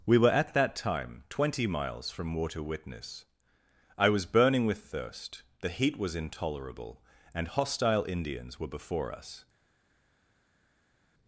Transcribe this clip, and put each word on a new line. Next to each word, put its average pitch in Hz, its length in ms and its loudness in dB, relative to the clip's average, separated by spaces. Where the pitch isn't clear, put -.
We 117 120 8
were 117 140 8
at 139 240 2
that 135 220 2
time 65 540 -4
twenty 143 380 0
miles 67 420 -2
from 82 240 -4
water; 80 300 -2
witness 73 600 -10
I 101 120 6
was 101 160 2
burning 123 400 6
with 104 120 0
thirst, - 680 -10
the 90 80 -2
heat 135 280 0
was 90 180 -4
intolerable, 67 840 -6
and 85 140 -2
hostile 117 580 0
Indians 69 540 -6
were 78 80 -4
before 73 440 -4
us. - 320 -14